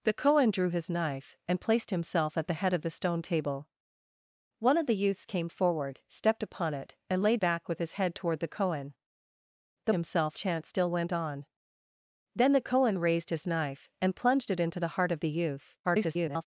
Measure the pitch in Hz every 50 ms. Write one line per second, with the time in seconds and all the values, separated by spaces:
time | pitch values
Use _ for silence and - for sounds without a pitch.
0 | _ 214 - - - 277 302 302 262 226 - 185 180 180 170 175 160 - 165 170
1 | 170 151 139 135 - - - _ _ - 180 156 - - 220 233 - - 196 170
2 | 170 - - 170 156 156 - 165 - - 165 - 196 185 185 160 151 165 - -
3 | - 175 170 170 160 - 175 160 147 151 139 139 143 _ _ _ _ _ _ _
4 | _ _ _ _ _ _ _ _ _ _ _ _ 220 240 285 330 302 269 220 190
5 | 202 196 196 - - - - 180 165 170 - - 190 180 170 156 143 139 135 -
6 | _ _ - - - 220 220 _ 214 - - - 180 160 147 139 - - - _
7 | _ _ 185 190 202 208 233 220 190 175 170 170 _ - 165 - 170 - - -
8 | 196 180 170 - - 170 165 156 170 160 - - 202 185 165 143 139 147 - _
9 | _ _ _ _ _ _ _ _ _ _ _ _ _ _ _ _ _ - 214 170
10 | 170 - - 175 156 156 - - - 196 170 160 - - - - 180 175 170 170
11 | 170 170 180 170 165 151 143 139 143 _ _ _ _ _ _ _ _ _ _ _
12 | _ _ _ _ _ _ _ - 240 269 277 269 - - 247 254 269 233 196 180
13 | 170 170 170 170 165 - 170 156 - 180 170 165 156 139 135 - - _ _ _
14 | 190 190 180 - - 240 269 277 - - 190 165 170 170 - 180 170 165 - -
15 | 180 175 170 151 - 156 147 170 170 156 139 139 - - _ _ _ 175 175 208
16 | 202 165 147 170 170 151 139 165 - _